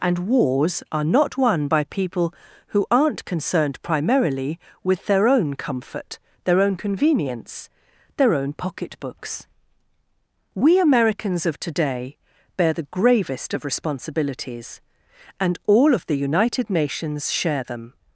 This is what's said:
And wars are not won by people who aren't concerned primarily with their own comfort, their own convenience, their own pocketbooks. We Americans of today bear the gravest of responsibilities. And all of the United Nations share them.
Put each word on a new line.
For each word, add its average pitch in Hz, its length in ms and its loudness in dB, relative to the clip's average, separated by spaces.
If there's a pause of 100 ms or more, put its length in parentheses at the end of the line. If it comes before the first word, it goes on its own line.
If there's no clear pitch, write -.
And 180 260 0
wars 165 540 2 (100)
are 151 120 -2
not 180 340 2
won 196 300 2
by 151 160 2
people 175 500 -2 (340)
who - 220 0
aren't 254 360 2
concerned 156 580 -2
primarily 156 760 0 (240)
with 185 220 0
their 196 220 2
own 190 280 2
comfort, - 640 -8 (280)
their 180 140 4
own 196 160 2
convenience, 196 960 -2 (480)
their 254 160 4
own 139 200 0
pocketbooks. - 960 -10 (1080)
We 311 240 4
Americans 226 680 2
of 160 140 -2
today 139 580 -4 (400)
bear 165 160 2
the 151 100 -4
gravest 190 680 0
of 147 100 -4
responsibilities. 139 1160 -6 (580)
And 180 260 0
all 262 280 6
of 180 140 0
the 151 100 2
United 175 520 0
Nations 151 600 -2
share 147 320 -2
them. 117 300 -10 (220)